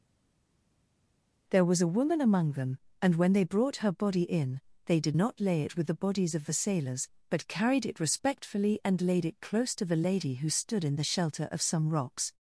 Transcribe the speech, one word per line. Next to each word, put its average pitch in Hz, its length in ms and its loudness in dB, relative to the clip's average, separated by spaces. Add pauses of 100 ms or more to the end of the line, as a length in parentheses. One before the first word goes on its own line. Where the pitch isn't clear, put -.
(1500)
There 190 160 6
was 175 160 2
a 175 60 4
woman 277 320 2
among 190 340 2
them, 131 240 -4 (240)
and 185 140 4
when 175 160 4
they 196 140 4
brought 233 320 0
her 208 160 0
body 185 300 0
in, 143 360 -2 (260)
they 165 140 2
did 151 160 0
not 180 280 0
lay 180 200 2
it - 160 -4
with 165 100 -2
the 165 140 -4
bodies 190 340 0
of 151 120 -4
the 151 80 -4
sailors, 135 520 -2 (220)
but - 200 -4
carried 226 360 0
it - 160 -8
respectfully 208 800 -2
and 185 200 0
laid 180 240 2
it - 140 -6
close 240 340 -2
to 208 100 -4
the 170 120 0
lady 170 380 0
who 147 140 -4
stood 185 360 -2
in 143 120 0
the 147 80 -2
shelter 160 460 -2
of 160 100 -6
some 156 300 0
rocks. 143 420 -2 (260)